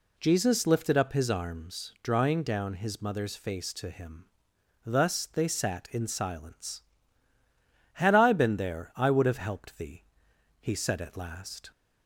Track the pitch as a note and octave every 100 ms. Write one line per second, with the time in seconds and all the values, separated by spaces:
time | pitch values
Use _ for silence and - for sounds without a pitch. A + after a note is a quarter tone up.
0 | _ _ D#3 F3+ A#3 A#3 D#3+ D#3+ - C#3
1 | C3+ C#3+ B2 F#2+ E2+ E2 E2 - - _
2 | - A#2 C#3 E3 C3 G#2 G2 F#2+ A2 G2
3 | G#2 G2+ G2+ - - F#2+ - - F2+ E2
4 | E2 D#2+ - _ _ _ _ _ A2+ B2
5 | F3 - - - E3 - G#2+ F2 - A#2+
6 | A2+ - F#2+ E2 D#2+ - - - _ _
7 | _ _ _ _ _ _ _ _ _ -
8 | F3+ G#3 A#3+ F#3+ A#2 G2+ F#2 E2 F2 -
9 | C3 C3+ B2+ B2 F#2+ G2 - - D2 D2+
10 | _ _ _ _ _ _ - G2+ - F#2+
11 | E2 - E2+ E2+ F#2 - - _ _ _